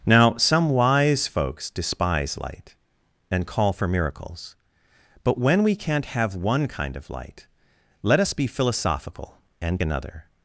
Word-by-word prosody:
Now, 115 0 +7
some 155 +7 +4
wise 140 +2 +4
folks 70 -5 -4
despise 85 -6 -2
light, - - -12 0.5
and 90 -1 -1
call 100 +1 0
for 95 +1 -3
miracles: 85 -1 -5 0.7
but - - +1
when 135 +12 +3
we 215 -1 +3
can't 150 -7 -2
have 115 -6 -2
one 115 - 0
kind 70 - -7
of 70 - -14
light, - - -13 0.5
let - - +4
us 200 - +1
be 140 -2 -2
philosophical, 125 0 -3 0.2
and 85 +2 -3
another. 80 +2 -5
115 Hz, 145 wpm, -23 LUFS, 85-140 Hz, 0.7 s, Now